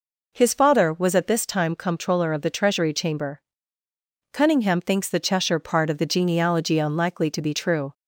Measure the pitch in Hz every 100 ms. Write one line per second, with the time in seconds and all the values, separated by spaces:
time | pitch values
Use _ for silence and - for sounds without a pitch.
0 | _ _ _ - 240 - 277 254 165 165
1 | 180 185 175 226 - 196 165 165 190 170
2 | - 180 165 156 160 - 202 196 160 147
3 | 170 151 143 147 _ _ _ _ _ _
4 | _ _ _ - 302 302 202 175 - 196
5 | - 175 - 185 - 165 - 165 156 151
6 | 156 180 180 170 170 170 165 156 151 156
7 | 170 - 160 - 151 147 - 165 139 _